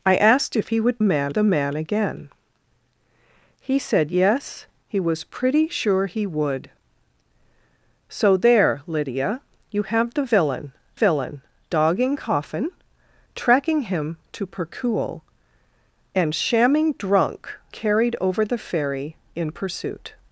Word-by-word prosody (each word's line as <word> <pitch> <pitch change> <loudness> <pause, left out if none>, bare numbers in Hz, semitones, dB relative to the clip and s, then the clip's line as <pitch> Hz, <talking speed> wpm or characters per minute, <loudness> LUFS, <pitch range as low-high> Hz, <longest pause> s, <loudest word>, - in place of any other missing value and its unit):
I 190 0 +6
asked 225 +9 +5
if 215 - 0
he 225 0 +1
would 235 0 +1
man 145 -9 +2
the 210 +9 0
man 150 -8 +2
again. 205 +7 -3 1.3
He 270 +1 0
said, 155 - +1
'Yes,' 195 +9 +1 0.2
he 200 -3 -2
was 165 -2 -1
pretty 300 +5 +1
sure 195 - +1
he 205 +3 -3
would. 150 -6 -3 1.4
So 195 -2 +3
there, 215 -8 +5
Lydia, 150 - -2 0.3
you 205 -1 -1
have 230 +4 0
the 290 -2 0
villain 150 - +1 0.2
villain 145 - 0 0.3
dogging 180 - +2
Coffin, 220 - -3 0.6
tracking 285 +5 +3
him 165 -6 -4 0.2
to 200 - -5
Percuil, 195 +6 -4 0.9
and 165 -4 +1
shamming 280 - +3
drunk 195 -5 0 0.2
carried 225 +2 +1
over 190 +3 +1
the 240 +3 -2
ferry 145 -6 -4 0.2
in 165 -2 -3
pursuit. 190 +2 -7
195 Hz, 120 wpm, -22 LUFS, 155-235 Hz, 1.4 s, I